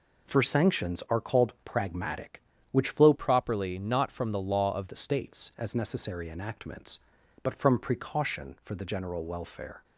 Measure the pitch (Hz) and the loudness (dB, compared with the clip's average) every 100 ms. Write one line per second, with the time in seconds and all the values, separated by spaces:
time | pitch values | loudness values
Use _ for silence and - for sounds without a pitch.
0 | _ _ - 139 120 143 185 - 87 87 | _ _ 0 2 4 4 4 2 -4 -4
1 | - 113 - 127 120 - - 117 98 87 | -2 -4 2 2 2 -2 -6 -4 -2 -4
2 | 110 151 - - _ _ _ 135 - - | -4 -6 -10 -18 _ _ _ 0 0 8
3 | 151 143 - 127 - 107 95 92 101 123 | 8 8 2 2 2 -2 -2 -4 -2 0
4 | 139 - 117 101 95 101 98 98 92 - | 0 -2 -2 -2 0 2 2 0 -6 -8
5 | - 139 - - - - 113 120 110 123 | -2 -2 -2 -6 -8 -8 -4 -4 -4 -4
6 | - 87 82 82 104 - 78 - - - | -4 -6 -6 -6 -8 -8 -12 -12 -12 -12
7 | _ _ _ _ - - 139 123 - 123 | _ _ _ _ -4 2 4 4 0 -4
8 | - 151 143 - 69 65 - 95 92 98 | -2 -4 -4 -6 -10 -14 -10 -8 -4 -4
9 | 90 87 82 85 85 - - - _ | -4 -4 -4 -6 -8 -12 -14 -14 _